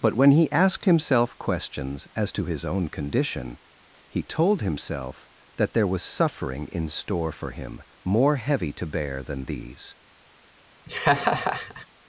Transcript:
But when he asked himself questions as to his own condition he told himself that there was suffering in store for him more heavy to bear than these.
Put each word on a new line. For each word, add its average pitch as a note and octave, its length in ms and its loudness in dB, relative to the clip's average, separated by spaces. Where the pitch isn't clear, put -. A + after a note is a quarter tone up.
But A#2 140 4
when C3+ 160 8
he D#3 200 6
asked F3 340 2
himself C#3 520 2
questions C#2+ 760 -4
as G#2+ 160 -2
to F#2 140 -2
his D#2 200 -4
own E2+ 220 0
condition D2 720 -2
he F2 160 -2
told F3+ 380 0
himself D2 680 -4
that G#2+ 160 0
there G#2+ 140 4
was F2+ 140 0
suffering D2 680 -2
in E2 200 -2
store E2 440 -2
for C#2+ 180 -8
him B1+ 320 -10
more B2+ 320 4
heavy A2 360 0
to - 140 -6
bear C#2+ 380 -4
than C2+ 220 -4
these. B1 500 -8